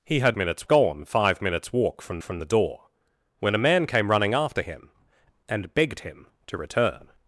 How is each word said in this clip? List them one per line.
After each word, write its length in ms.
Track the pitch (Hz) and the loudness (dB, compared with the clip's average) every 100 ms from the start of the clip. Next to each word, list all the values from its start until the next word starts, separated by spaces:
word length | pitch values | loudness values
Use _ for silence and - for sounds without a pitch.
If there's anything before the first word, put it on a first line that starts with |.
He 160 | - 151 | -2 2
had 160 | 127 107 | 2 2
minutes 300 | 90 82 - | -2 -4 2
gone 380 | 151 107 73 73 | 4 4 0 -4
five 360 | 113 101 90 | 2 2 2
minutes' 300 | 98 85 - | -2 -4 -4
walk 300 | 123 117 - | -2 -2 -4
from 200 | - 87 | -10 -10
from 200 | - 90 | -8 -10
the 60 | 80 | 0
door, 420 | 113 90 - _ _ _ _ _ _ | 0 0 -4 _ _ _ _ _ _
when 140 | 104 | -2
a 100 | 107 | 2
man 220 | 135 180 156 | 2 2 2
came 240 | 117 104 | 0 2
running 240 | 107 104 | 2 2
after 280 | 127 151 - | 0 -2 -4
him, 280 | 87 78 - _ _ _ _ _ - | -8 -12 -18 _ _ _ _ _ -6
and 260 | 110 90 | -6 -4
begged 260 | - 156 - | -2 -2 -4
him 260 | 85 76 - _ - | -14 -16 -20 _ -12
to 100 | - | -10
return. 540 | 76 - 113 58 - _ | -4 0 0 -2 -20 _